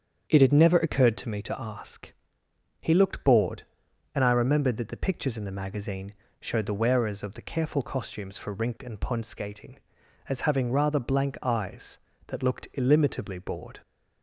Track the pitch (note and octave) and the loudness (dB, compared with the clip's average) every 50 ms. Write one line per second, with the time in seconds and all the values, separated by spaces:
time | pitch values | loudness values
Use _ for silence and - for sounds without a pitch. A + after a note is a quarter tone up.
0 | _ _ _ _ _ _ - C#3+ C3+ B2 C#3+ D3 D#3+ E3 F3 - - - - - | _ _ _ _ _ _ 6 6 6 8 8 8 8 8 6 4 2 2 4 4
1 | B2+ A#2+ G#2 - - A#2 G#2+ G#2 G2+ - - - A#2 A2 G#2 - - - - - | 4 4 4 0 -6 -6 -6 -6 -6 -6 -8 -6 -6 -10 -10 -10 -12 -14 -16 -16
2 | - - _ _ _ _ _ _ _ _ _ _ _ _ _ _ - - D#3+ F3+ | -18 -20 _ _ _ _ _ _ _ _ _ _ _ _ _ _ 0 2 4 4
3 | G3 F#3+ - - _ C#3+ B2+ A2 F#2+ - - - - _ _ _ _ _ _ _ | 4 2 0 0 _ 6 6 6 4 2 -4 -10 -14 _ _ _ _ _ _ _
4 | _ _ _ C#3 C3 B2 B2 B2 A#2+ C3 D3 D3+ C#3 C3 A2+ A2+ A#2 - - - | _ _ _ 0 2 4 4 2 2 2 2 2 2 0 0 -2 -6 -6 -4 -2
5 | - - F#3 - - C3+ A2 A#2 G#2 G2 F#2+ G2+ G2 G2 F#2+ G#2 G2+ A2 F#2+ F#2+ | -2 -2 -2 -2 -4 -4 -4 -2 -6 -6 -6 -6 -6 -6 -6 -6 -4 -4 -6 -6
6 | F#2+ G2 - _ _ _ _ _ - - - A2+ G2+ G2+ G2+ G2 A2 A#2+ C3 B2+ | -8 -10 -12 _ _ _ _ _ -8 -2 -2 -2 0 -2 -2 0 2 2 2 2
7 | A#2 G#2+ G2+ G2 - G2+ G2 - - - - E3 E3 - - D3 - - - C3+ | 0 -2 -4 -6 -8 -8 -10 -10 -14 -6 -4 -4 -4 0 -2 -4 -4 -2 -4 -6
8 | A#2 - - - G2 F#2+ - - - G#2+ G2+ F#2+ A2+ B2 A2+ _ - B2 A2 G2+ | -6 -6 -8 -8 -10 -10 -10 -10 -8 -8 -4 -2 -2 -4 -4 _ -8 -10 -4 -4
9 | - - B2+ A#2 A2+ - - - G#2 G#2 G2+ - - - - - _ _ _ _ | -2 -2 0 -2 -2 -6 -8 -8 -8 -8 -8 -12 -16 -18 -18 -20 _ _ _ _
10 | _ _ _ _ _ - C#3 - - D#3 C3+ C3+ B2+ A#2+ B2 C#3+ D3 D3+ C#3+ C#3+ | _ _ _ _ _ -6 -4 -2 0 0 0 0 0 0 0 0 0 2 0 0
11 | A#2+ - C3+ C3+ C#3 C#3 C3 - - B2+ A#2+ A2 G2 - - A#2 - - - - | 0 0 0 0 0 -2 -4 -4 -2 0 0 0 -2 -4 -8 -10 -12 -12 -12 -14
12 | _ _ _ _ - - - - C3 B2+ B2 - - - - - B2 B2+ D3 D#3+ | _ _ _ _ -10 -8 -6 0 0 0 0 -2 -10 -8 -4 -2 4 4 4 4
13 | D3+ C#3 - - G#2+ G#2+ F#2+ F2+ - - F2+ E2+ - - - - _ _ _ _ | 4 2 0 -4 -6 -6 -8 -6 -6 -6 -6 -6 -8 -12 -16 -18 _ _ _ _
14 | _ _ _ _ | _ _ _ _